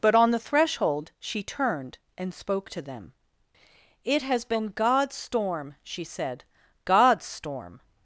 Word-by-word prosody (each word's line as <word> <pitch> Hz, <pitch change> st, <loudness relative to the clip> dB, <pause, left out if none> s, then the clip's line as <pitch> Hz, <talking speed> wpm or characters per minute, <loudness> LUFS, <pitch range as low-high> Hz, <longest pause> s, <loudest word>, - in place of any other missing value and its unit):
But 215 Hz, 0 st, +6 dB
on 230 Hz, 0 st, +8 dB
the 235 Hz, -, +2 dB
threshold 230 Hz, -, +1 dB
she 215 Hz, -3 st, -5 dB
turned 180 Hz, -, -3 dB, 0.2 s
and 185 Hz, 0 st, -6 dB
spoke 195 Hz, +1 st, -4 dB
to -, -, -7 dB
them." -, -, -13 dB, 0.9 s
It 285 Hz, +2 st, +2 dB
has 250 Hz, -3 st, 0 dB
been 225 Hz, -2 st, -1 dB
God's 260 Hz, +7 st, +2 dB
storm," 175 Hz, -, -3 dB
she 175 Hz, -, -7 dB
said, 130 Hz, -5 st, -7 dB, 0.4 s
God's 235 Hz, +6 st, +7 dB
storm. 130 Hz, -, -10 dB
215 Hz, 140 wpm, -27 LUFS, 165-245 Hz, 0.9 s, on